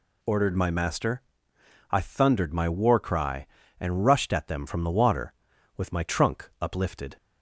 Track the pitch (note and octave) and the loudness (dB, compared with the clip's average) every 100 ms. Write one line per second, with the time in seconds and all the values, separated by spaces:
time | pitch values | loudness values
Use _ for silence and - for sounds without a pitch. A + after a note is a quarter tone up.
0 | _ _ - G#2 G2+ F2+ F2+ E2+ F2 - | _ _ -2 0 2 2 0 2 -2 -2
1 | A2+ B2+ _ _ _ _ _ _ _ G2 | -4 -4 _ _ _ _ _ _ _ -4
2 | - - C#3 A2+ E2 E2 E2+ F2 A2+ A#2 | -2 2 4 4 0 0 -2 2 4 4
3 | - E2+ C#2+ C2+ C#2+ _ _ _ F2+ F2+ | 2 -2 -2 -6 -10 _ _ _ -4 0
4 | A2 C#3 - D#2 - D2+ C#2+ F2 E2 F2+ | 2 2 2 -4 -2 -8 -4 -4 -2 2
5 | A#2+ D2 A#1+ _ _ _ _ - F#2+ F2 | 2 0 -6 _ _ _ _ -10 -6 -4
6 | E2 - C3 - - _ E2 F#2 F#2 - | -4 0 0 0 -16 _ -6 -4 -4 -6
7 | C2+ - _ _ | -12 -14 _ _